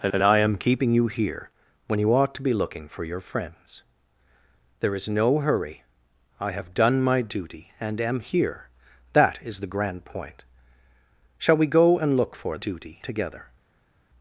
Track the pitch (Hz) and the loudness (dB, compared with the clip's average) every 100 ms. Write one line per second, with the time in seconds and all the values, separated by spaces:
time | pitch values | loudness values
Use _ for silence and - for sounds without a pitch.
0 | 101 98 98 107 107 98 123 127 123 117 | 0 2 4 4 4 2 0 2 2 2
1 | 117 - 98 73 - _ _ _ - 107 | 2 -2 -4 -4 -14 _ _ _ -4 0
2 | 104 123 135 135 131 110 85 80 78 - | 2 2 2 -2 -2 0 -2 -6 -14 -10
3 | 82 90 - 120 82 82 - - _ _ | -8 -8 -6 -6 -6 -14 -20 -20 _ _
4 | _ _ _ _ _ _ _ _ 107 98 | _ _ _ _ _ _ _ _ -4 -2
5 | 110 107 117 147 147 113 78 73 _ _ | -2 0 2 2 0 -2 -4 -10 _ _
6 | _ _ _ _ 101 101 87 90 117 131 | _ _ _ _ -6 -6 -8 2 2 4
7 | 131 127 110 101 85 78 - _ 110 107 | 2 0 -2 -6 -8 -14 -20 _ -6 -4
8 | 117 123 - 180 107 - - _ _ _ | -4 -4 -2 0 0 -4 -18 _ _ _
9 | _ 151 127 - 127 95 95 98 101 90 | _ 4 4 2 -12 -10 -6 -4 -4 -6
10 | - 95 71 - _ _ _ _ _ _ | -12 -12 -12 -16 _ _ _ _ _ _
11 | _ _ _ _ - 156 156 160 170 175 | _ _ _ _ 2 4 4 6 6 4
12 | 151 131 117 - 92 80 110 85 80 78 | 2 2 0 -4 -6 -6 -6 -8 -12 -12
13 | - 107 87 - - _ _ _ _ _ | -8 -6 -6 -8 -20 _ _ _ _ _
14 | _ _ | _ _